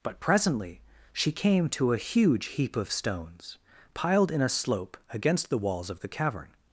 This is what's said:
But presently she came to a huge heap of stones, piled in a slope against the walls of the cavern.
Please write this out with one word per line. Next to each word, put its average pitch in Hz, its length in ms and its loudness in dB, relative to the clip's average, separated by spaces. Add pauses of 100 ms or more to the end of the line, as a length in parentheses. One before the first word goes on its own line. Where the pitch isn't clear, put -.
But - 180 -10
presently 143 600 0 (300)
she - 200 -2
came 185 380 4
to 123 220 2
a 113 40 2
huge 151 500 2
heap - 300 -4
of 101 140 -2
stones, 85 680 -6 (380)
piled 190 360 4
in 156 100 0
a 131 80 4
slope 98 480 -2 (140)
against 151 380 -2
the 123 100 0
walls 92 320 -2
of 87 100 -8
the 101 80 -10
cavern. 127 400 -6 (240)